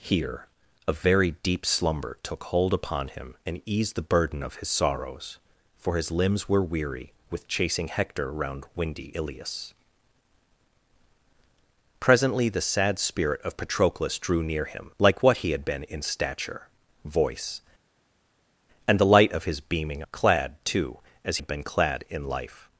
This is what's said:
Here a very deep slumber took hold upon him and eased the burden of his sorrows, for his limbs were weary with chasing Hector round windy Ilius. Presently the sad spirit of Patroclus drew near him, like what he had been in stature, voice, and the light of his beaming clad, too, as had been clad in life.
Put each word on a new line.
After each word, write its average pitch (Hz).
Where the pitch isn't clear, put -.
Here 67
a -
very 90
deep 90
slumber 78
took -
hold 92
upon 71
him 65
and 85
eased 107
the 82
burden 80
of 67
his -
sorrows, 67
for 87
his 82
limbs 95
were 98
weary 73
with -
chasing 85
Hector 73
round 69
windy 80
Ilius. 73
Presently 123
the 95
sad 98
spirit 73
of -
Patroclus -
drew 85
near 78
him, -
like 101
what 131
he 90
had 71
been 71
in 80
stature, -
voice, 73
and 104
the 98
light 104
of 85
his 78
beaming 78
clad, 76
too, 76
as 85
had 73
been 73
clad 73
in 76
life. 65